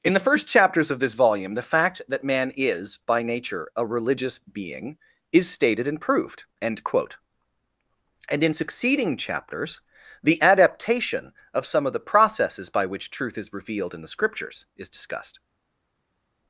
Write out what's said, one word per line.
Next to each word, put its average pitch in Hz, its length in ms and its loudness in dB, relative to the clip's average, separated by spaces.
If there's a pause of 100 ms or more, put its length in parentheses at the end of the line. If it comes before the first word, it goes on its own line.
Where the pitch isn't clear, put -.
In 175 100 2
the 196 60 6
first 302 280 2
chapters 190 420 4
of 131 100 -4
this 123 140 0
volume 104 400 2
the 120 80 -2
fact 165 460 0
that 131 160 -4
man 131 340 0
is, 107 480 -2
by 117 160 2
nature, 117 540 -6
a 117 100 0
religious 120 540 -2
being, 90 580 -10 (340)
is 175 180 4
stated 120 380 2
and 156 140 -4
proved; - 440 -2 (160)
end 110 220 -4
quote - 340 -2 (1120)
and 147 120 0
in 160 100 4
succeeding 208 680 -2
chapters 90 640 -8 (420)
the 160 200 2
adaptation 185 880 2 (220)
of 131 120 -2
some 143 220 0
of 123 60 -2
the 120 60 -4
processes 165 680 2
by 101 160 0
which 95 240 -8
truth 120 280 -8
is 101 160 -10
revealed 98 420 -6
in 82 60 -12
the 80 60 -14
Scriptures - 580 -6 (100)
is - 140 -14
discussed. - 500 -10 (1120)